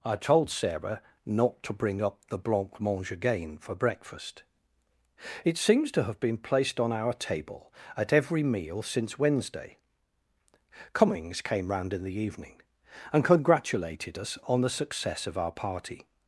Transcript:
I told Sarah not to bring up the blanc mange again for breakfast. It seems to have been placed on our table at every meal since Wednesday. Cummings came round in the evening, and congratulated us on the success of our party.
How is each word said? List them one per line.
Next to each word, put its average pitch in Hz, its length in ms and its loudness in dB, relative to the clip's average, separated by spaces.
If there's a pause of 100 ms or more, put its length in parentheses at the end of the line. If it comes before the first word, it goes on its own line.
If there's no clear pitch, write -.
I 113 120 0
told 151 340 4
Sarah 95 520 -4 (240)
not 113 360 2
to - 120 -8
bring 101 280 -2
up 101 280 -2
the 101 100 -4
blanc 101 420 -2
mange 98 300 -2
again 87 480 -4
for - 160 -8
breakfast. - 680 -4 (1000)
It 165 140 0
seems 277 320 4
to - 140 2
have - 140 -6
been 113 180 0
placed 135 420 0
on 117 120 2
our 113 220 0
table - 580 -6 (240)
at 107 160 -2
every 151 300 4
meal 104 400 -2
since - 380 -4
Wednesday. 139 580 0 (1160)
Cummings 90 480 2
came 95 280 -2
round 95 240 -2
in 90 80 -4
the 92 140 -6
evening, - 460 -6 (520)
and 151 100 6
congratulated 135 920 2
us - 320 -8
on 123 140 2
the 123 80 2
success - 580 -4
of 90 100 -6
our 85 140 -2
party. - 580 -8 (180)